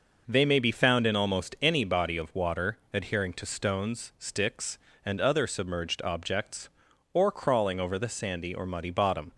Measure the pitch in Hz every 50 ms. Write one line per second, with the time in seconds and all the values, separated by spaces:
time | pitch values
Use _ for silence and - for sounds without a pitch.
0 | _ _ _ _ _ - 110 131 143 143 143 139 120 117 110 - - 127 123 123
1 | 117 113 107 104 101 101 98 92 90 - - - 143 151 170 151 117 92 92 87
2 | 87 82 85 82 80 - _ 92 90 85 82 87 87 101 110 _ _ _ - 101
3 | 87 - 113 104 98 90 85 - - - - - - 104 98 95 98 110 117 -
4 | - - _ _ - - - - 98 110 - - - - - _ _ - - _
5 | _ 104 101 92 90 131 151 156 127 - - - 95 90 90 87 85 85 - -
6 | - 92 85 82 - - 95 101 - _ - - - - _ _ _ _ _ _
7 | _ _ _ 170 190 202 - - - 151 131 113 104 95 92 92 92 90 98 98
8 | 117 117 - - 113 101 92 87 82 87 90 95 95 92 90 85 82 87 87 107
9 | 101 98 90 80 73 - -